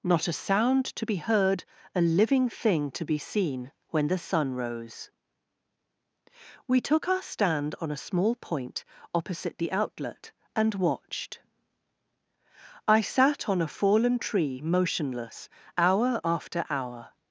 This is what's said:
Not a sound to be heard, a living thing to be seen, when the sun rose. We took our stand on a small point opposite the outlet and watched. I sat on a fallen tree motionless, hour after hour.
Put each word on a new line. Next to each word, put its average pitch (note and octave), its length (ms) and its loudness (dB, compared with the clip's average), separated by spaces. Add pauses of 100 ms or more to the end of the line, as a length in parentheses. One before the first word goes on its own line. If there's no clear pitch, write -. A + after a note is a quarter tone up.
Not F3 240 2
a E3+ 60 -4
sound B3 520 0
to - 200 -6
be G3+ 120 -2
heard, F#3+ 460 2 (300)
a F3+ 80 2
living A3 480 4
thing D#3 420 0
to - 140 -6
be D3+ 120 0
seen, C#3+ 540 -2 (180)
when D3 180 0
the F3+ 100 0
sun D3+ 360 0
rose. A#2+ 580 -6 (1600)
We B3+ 140 4
took D#4 260 0
our F#4 140 2
stand D#3 580 -2
on D3 120 -4
a D3 60 -4
small G3 380 0
point - 480 -6 (300)
opposite E3+ 440 -4
the E3+ 140 -2
outlet E3 600 -4 (240)
and A3 200 2
watched. - 640 -2 (1500)
I A3 140 6
sat C4+ 460 2
on F#3 140 2
a D#3+ 60 0
fallen A3 500 2
tree C#3+ 440 -2
motionless, D3+ 880 -2 (280)
hour G3+ 460 2
after E3+ 460 -2
hour. B2 400 -6 (220)